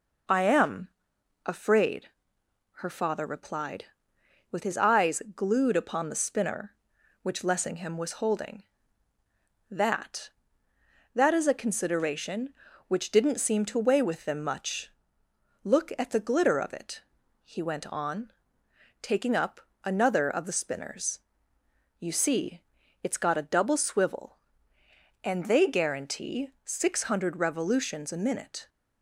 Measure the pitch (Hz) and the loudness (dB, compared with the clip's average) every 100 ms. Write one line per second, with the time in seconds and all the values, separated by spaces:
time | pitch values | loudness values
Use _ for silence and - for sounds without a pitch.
0 | _ _ - 190 190 294 175 95 180 _ | _ _ 0 2 6 6 4 0 -12 _
1 | _ _ _ _ - 180 - 220 185 - | _ _ _ _ -10 -6 2 4 4 -2
2 | - _ _ _ _ _ _ - 180 - | -12 _ _ _ _ _ _ -12 -10 -4
3 | 170 156 151 147 - 156 147 196 - _ | -4 -2 -6 -8 -8 -8 -6 -10 -14 _
4 | _ _ _ _ _ 175 202 180 208 226 | _ _ _ _ _ -6 -4 2 4 6
5 | 170 - 208 - 196 240 262 175 - 170 | 4 0 -8 -4 0 2 4 2 0 -6
6 | 160 - - 220 185 - 208 _ _ _ | -4 -4 -2 -2 -2 -4 -10 _ _ _
7 | _ _ 180 180 180 180 170 170 175 165 | _ _ -6 -2 0 0 -2 -6 -8 -6
8 | 165 - 220 214 - - _ _ _ _ | -8 -2 0 0 -4 -12 _ _ _ _
9 | _ _ _ _ _ _ _ 190 214 - | _ _ _ _ _ _ _ 0 0 0
10 | - - - _ _ _ _ _ _ _ | -4 -14 -14 _ _ _ _ _ _ _
11 | _ 226 277 330 302 - 233 - 175 170 | _ 2 4 4 2 2 0 -2 0 0
12 | 156 147 - 202 269 _ - - _ 185 | 0 -2 -6 -6 -6 _ -20 -20 _ -2
13 | - 214 277 - - 214 208 240 220 277 | 4 4 6 0 0 0 2 2 4 4
14 | 202 160 - 147 151 139 - - - _ | 4 0 -4 -4 -4 -4 -6 -8 -10 _
15 | _ _ _ _ _ _ 196 277 - - | _ _ _ _ _ _ 2 2 2 -6
16 | - 226 214 269 320 143 - - - - | -2 -2 2 2 4 2 -2 -8 -12 -16
17 | _ _ _ _ _ - 165 151 - 90 | _ _ _ _ _ -6 -4 -6 -6 -6
18 | 147 175 240 _ _ _ _ _ _ _ | -6 -6 -10 _ _ _ _ _ _ _
19 | - 202 247 196 156 - _ _ 196 190 | -2 -2 2 0 0 -6 _ _ -4 2
20 | 254 190 143 - 165 - - - 73 - | 4 4 0 -2 -4 -6 -4 -8 -8 -6
21 | - - _ _ _ _ _ _ _ _ | -8 -8 _ _ _ _ _ _ _ _
22 | 170 160 - 226 - 175 _ _ _ _ | -6 0 2 2 -2 -10 _ _ _ _
23 | 175 - 180 160 147 175 208 302 - - | -6 0 2 0 2 2 2 0 0 2
24 | 185 - - _ _ _ _ _ _ _ | 0 -2 -14 _ _ _ _ _ _ _
25 | _ _ 208 185 175 240 370 190 156 139 | _ _ -4 -4 2 4 4 2 0 -2
26 | 139 - - 240 269 _ - - 392 - | -8 -8 -6 -6 -8 _ -10 -2 0 0
27 | - 202 180 170 165 160 165 233 - 156 | -2 0 -2 0 -2 -2 0 0 0 -8
28 | 147 170 220 214 - - - _ _ _ | -8 -4 -2 -4 -8 -16 -16 _ _ _